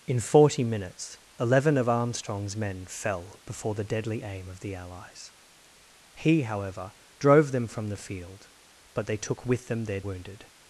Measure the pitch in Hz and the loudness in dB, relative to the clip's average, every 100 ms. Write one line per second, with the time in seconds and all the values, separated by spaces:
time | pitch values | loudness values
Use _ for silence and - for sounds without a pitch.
0 | - 123 - 151 147 - 117 110 90 - | 0 -2 6 8 8 6 -2 -2 -6 -10
1 | - - - - 120 131 151 139 120 120 | -14 -14 -20 -4 4 4 6 4 4 2
2 | 120 113 - 101 101 104 104 92 92 - | 0 -4 -6 -6 -4 -4 -4 -6 -12 -6
3 | 110 92 90 - - 107 113 107 101 110 | -4 -4 -8 -16 -14 -8 -6 -4 -4 -4
4 | 113 113 107 95 92 92 104 92 90 90 | -4 -6 -6 -10 -12 -12 -10 -10 -12 -16
5 | 85 - - - - - - - - - | -18 -20 -20 -20 -20 -20 -20 -20 -20 -20
6 | - - 156 160 117 104 98 95 95 - | -20 -2 2 2 2 -4 -6 -8 -14 -14
7 | - - 139 147 143 127 117 - 107 98 | -20 0 8 8 6 -2 -4 -6 -6 -8
8 | - 95 87 95 - - - - - - | -8 -10 -10 -18 -20 -20 -20 -20 -8 -6
9 | 104 107 - 127 120 123 - 113 110 98 | -4 -4 -4 -6 -2 -2 -2 -6 -4 -4
10 | 98 92 92 98 - - | -6 -8 -12 -18 -20 -20